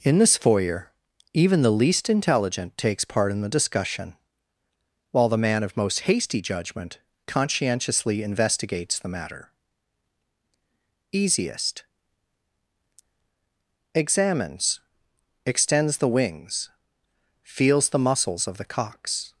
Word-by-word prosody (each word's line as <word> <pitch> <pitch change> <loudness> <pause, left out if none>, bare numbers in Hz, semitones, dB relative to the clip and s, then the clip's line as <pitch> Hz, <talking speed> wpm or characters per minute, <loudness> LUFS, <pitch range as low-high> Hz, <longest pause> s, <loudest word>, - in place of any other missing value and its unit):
In 140 +4 +4
this 225 +1 +8
foyer 95 -5 +1 0.5
even 180 +1 +4
the 110 -4 +4
least 155 - +2
intelligent 100 - 0
takes 105 -4 -1
part 100 -2 0
in 100 - -5
the 105 +6 -5
discussion, 150 - -2 0.9
while 120 -1 +4
the 115 - +1
man 110 -1 +1
of 105 - -8
most 100 -3 0
hasty 200 - 0
judgment 85 -1 -8 0.3
conscientiously 125 -5 0
investigates 105 -4 -1
the - - -12
matter, 90 -3 -11 1.6
easiest, 195 -3 0 2.1
examines, 160 - +1 0.6
extends 150 +4 +2
the 135 -4 +1
wings, 115 -11 -2 0.7
feels 140 +1 +3
the 140 -3 0
muscles 130 -9 +1
of - - -10
the - - -10
cocks. - - -5
120 Hz, 105 wpm, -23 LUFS, 100-150 Hz, 2.1 s, this